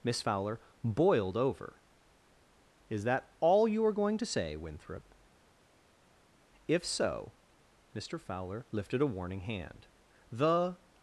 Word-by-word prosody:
Miss 120 0 0
Fowler 105 +1 -1 0.2
boiled 105 -3 +4
over. 130 0 -2 1.1
"Is 105 -2 -4
that 125 +3 -1
all 195 +7 +7
you 220 0 +2
are 215 - +5
going 210 +1 +1
to 235 - -3
say, 80 - -2
Winthrop? 80 -1 -13 1.6
If - - +3
so" - - -1 0.6
Mister - - -7
Fowler 95 +5 -8
lifted 110 +4 -2
a 150 - +5
warning 95 -6 -5
hand. 95 -1 -9 0.4
The 170 +7 +2
120 Hz, 120 wpm, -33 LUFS, -, 1.6 s, all